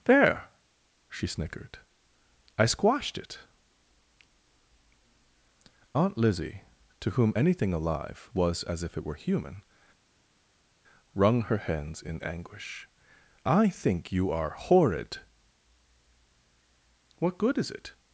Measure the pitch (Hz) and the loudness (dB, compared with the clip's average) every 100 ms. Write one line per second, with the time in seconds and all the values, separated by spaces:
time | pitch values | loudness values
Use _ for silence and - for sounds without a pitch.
0 | - 277 254 85 - _ _ _ _ _ | 6 6 6 2 -8 _ _ _ _ _
1 | _ - 98 - 78 - - - _ _ | _ -8 -6 -4 -6 -8 -14 -20 _ _
2 | _ _ _ _ _ - 117 - 202 269 | _ _ _ _ _ 0 0 2 2 0
3 | - - - - - _ _ _ _ _ | -4 -10 -14 -18 -20 _ _ _ _ _
4 | _ _ _ _ _ _ _ _ _ _ | _ _ _ _ _ _ _ _ _ _
5 | _ _ _ _ _ _ - _ _ 135 | _ _ _ _ _ _ -20 _ _ 0
6 | 190 151 113 87 76 98 - _ _ _ | 0 2 2 2 -4 -10 -20 _ _ _
7 | - 131 110 107 160 180 98 85 80 76 | -2 2 2 4 2 2 0 0 -2 -2
8 | - - - 92 87 85 - 82 85 - | -6 -14 -6 0 0 0 -4 -6 -4 -6
9 | - 78 - 185 - 98 _ _ _ _ | -8 -8 -2 -2 -4 -14 _ _ _ _
10 | _ _ _ _ _ _ _ _ _ _ | _ _ _ _ _ _ _ _ _ _
11 | _ 98 98 120 110 107 - 78 76 78 | _ 2 4 4 0 -2 -2 -4 -4 -12
12 | - 80 - 85 87 104 - - - _ | -10 -8 -8 -8 -12 -14 -14 -14 -18 _
13 | _ - _ _ - 170 220 - - 87 | _ -20 _ _ 0 2 2 2 0 0
14 | - 92 92 80 78 - - 185 143 73 | -2 0 0 0 -4 -6 4 6 6 0
15 | - - - _ _ _ _ _ _ _ | -6 -14 -18 _ _ _ _ _ _ _
16 | _ _ _ _ _ _ _ _ _ _ | _ _ _ _ _ _ _ _ _ _
17 | _ _ 170 - 220 277 - - - _ | _ _ -4 0 0 0 -4 -8 -16 _
18 | _ | _